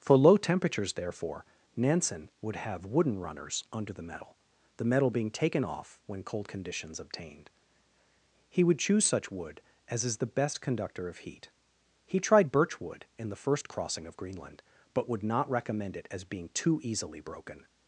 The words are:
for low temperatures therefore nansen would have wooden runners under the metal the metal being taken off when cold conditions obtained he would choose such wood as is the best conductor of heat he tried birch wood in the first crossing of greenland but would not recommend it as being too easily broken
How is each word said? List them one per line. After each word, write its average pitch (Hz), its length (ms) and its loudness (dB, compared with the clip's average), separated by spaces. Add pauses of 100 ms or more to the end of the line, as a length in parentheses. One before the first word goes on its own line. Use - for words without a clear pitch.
for 139 160 8
low 151 180 10
temperatures 175 580 0
therefore 87 520 -6 (300)
nansen 127 560 0 (100)
would 107 140 -6
have 92 320 -8
wooden 123 320 0
runners 78 520 -8
under 107 220 -6
the - 80 -10
metal 82 340 -12 (420)
the 123 80 -2
metal 127 260 4
being 110 180 0
taken 156 340 0
off - 440 -8
when 98 160 -8
cold 104 240 -6
conditions 87 520 -8
obtained 78 520 -14 (1000)
he 180 140 2
would 170 160 6
choose 208 260 4
such - 260 0
wood 85 300 -8 (280)
as 117 140 -2
is 120 140 -2
the - 80 0
best 135 340 -2
conductor 101 480 -4
of 85 120 -10
heat - 320 -16 (560)
he 190 120 0
tried 190 320 6
birch 156 300 2
wood - 240 -10 (140)
in 113 100 -6
the 101 60 -6
first 143 340 -2
crossing 85 400 -6
of 82 100 -16
greenland 82 460 -12 (320)
but 120 140 0
would 107 160 -2
not 123 260 0
recommend 107 460 -2
it - 160 -12
as 92 100 -8
being 90 280 -8
too - 340 2
easily 92 340 -4
broken - 480 -12 (220)